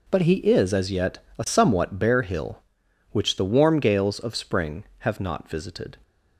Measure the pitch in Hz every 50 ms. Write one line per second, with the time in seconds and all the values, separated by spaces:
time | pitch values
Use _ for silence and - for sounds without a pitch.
0 | _ _ - 190 175 165 190 - - 202 233 165 101 92 101 95 92 95 101 90
1 | 90 92 - - _ _ - - 113 - - - 233 156 104 87 82 - - 95
2 | 107 110 123 127 120 90 95 80 65 52 - - _ _ _ _ _ _ _ _
3 | _ _ - 110 98 - - - 98 92 110 135 151 160 160 151 123 110 101 98
4 | 98 104 104 - - 113 - - - _ - 95 82 76 76 85 - - - _
5 | - 117 104 - 101 90 78 - - - - 78 78 90 - - - - - _
6 | _ _ _ _ _ _ _